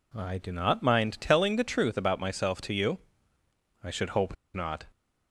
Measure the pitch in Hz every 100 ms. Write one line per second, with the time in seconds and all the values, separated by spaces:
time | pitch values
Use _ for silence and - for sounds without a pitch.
0 | _ 110 92 92 - 87 92 226 127 117
1 | 107 - - 156 196 214 240 - 143 104
2 | 95 92 95 - 98 92 - 101 104 190
3 | _ _ _ _ _ _ _ _ 90 -
4 | 92 107 95 - _ 95 82 78 - _
5 | _ _ _